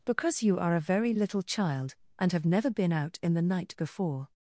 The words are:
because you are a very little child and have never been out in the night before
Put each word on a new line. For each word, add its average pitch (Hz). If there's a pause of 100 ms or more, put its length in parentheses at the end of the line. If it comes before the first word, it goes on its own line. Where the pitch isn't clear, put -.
because 311
you 196
are 175
a 170
very 208
little 208
child 139 (240)
and 180
have 160
never 214
been 180
out 156
in 170
the 170
night 180
before 147 (200)